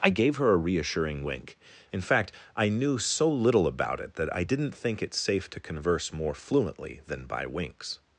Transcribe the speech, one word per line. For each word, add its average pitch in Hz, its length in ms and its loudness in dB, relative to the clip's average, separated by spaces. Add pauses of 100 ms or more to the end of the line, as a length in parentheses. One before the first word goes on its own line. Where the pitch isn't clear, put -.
I 95 80 6
gave 117 280 2
her 135 140 4
a 95 60 6
reassuring 80 640 0
wink. 67 340 -8 (340)
In 98 100 -4
fact, 107 300 2 (240)
I 107 140 2
knew 127 280 0
so 156 320 0
little 117 380 6
about 64 320 -2
it - 160 -12
that 78 200 -2
I 90 80 0
didn't 135 300 -2
think 113 300 -4
it - 120 -6
safe - 380 -2
to - 80 -10
converse 80 540 -2
more 78 200 -2
fluently 78 720 -2
than 65 200 -8
by 64 200 -6
winks. 69 540 -8 (180)